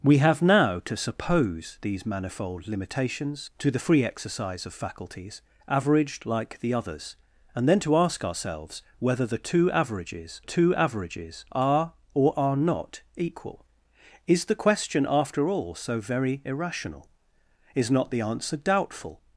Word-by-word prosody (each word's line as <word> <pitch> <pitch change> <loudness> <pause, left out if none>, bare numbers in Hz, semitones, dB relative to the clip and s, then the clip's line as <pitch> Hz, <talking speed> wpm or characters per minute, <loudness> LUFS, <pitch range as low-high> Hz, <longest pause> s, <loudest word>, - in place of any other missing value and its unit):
We 145 +1 +8
have 155 +2 +5
now 175 - +6
to - - -5
suppose 110 - -1
these 100 -1 -5
manifold 95 -2 -6
limitations 130 +8 -4
to 145 - +2
the 130 -2 -1
free 155 +1 +5
exercise 95 -5 -5
of - - -10
faculties 95 +3 -11 0.3
averaged 140 0 +2
like 115 0 -3
the 120 +1 -1
others, 105 -11 -6 0.4
and 120 +4 0
then 190 +5 +7
to 155 -3 +3
ask 175 -3 +2
ourselves 80 -2 -6 0.2
whether 125 +1 +1
the 115 0 -3
two 175 +8 +3
averages 85 - -3
two 175 +1 +3
averages 85 - -3
are, 145 +5 +2 0.2
or 145 +2 +5
are 140 -1 +2
not, 155 +3 -1 0.2
equal. 170 -1 -7 0.6
Is 175 0 +5
the 220 - +1
question 210 -9 +2
after 145 +1 +2
all 140 - -3
so 115 +7 -4
very 130 +5 -2
irrational? 135 - -6 0.7
Is 130 -1 +1
not 130 -1 +3
the 120 -2 -1
answer 115 +8 -3
doubtful 195 +6 -1
135 Hz, 145 wpm, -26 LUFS, 105-155 Hz, 0.7 s, We